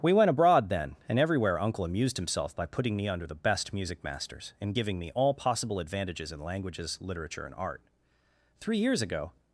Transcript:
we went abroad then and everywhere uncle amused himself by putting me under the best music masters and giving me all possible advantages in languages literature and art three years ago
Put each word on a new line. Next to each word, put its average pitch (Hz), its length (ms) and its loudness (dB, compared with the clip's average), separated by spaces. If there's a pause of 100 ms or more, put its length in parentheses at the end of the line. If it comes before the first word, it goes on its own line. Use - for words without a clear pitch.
we 170 100 6
went 202 180 8
abroad 147 380 6
then 76 260 -2 (120)
and 117 120 4
everywhere 123 400 4
uncle 101 260 0
amused 113 320 0
himself 80 380 -4
by 87 100 -2
putting 117 300 -2
me 101 120 -2
under 87 200 -4
the 78 80 -10
best 101 360 0
music 90 320 -6
masters - 560 -10
and 104 140 -4
giving 101 260 -2
me 85 180 -8
all 135 180 2
possible 117 460 -2
advantages 85 520 -6
in 78 80 -12
languages 87 640 -8
literature 82 460 -8
and 69 80 -14
art 85 260 -8 (760)
three 220 200 -2
years 226 240 2
ago 82 320 -4 (180)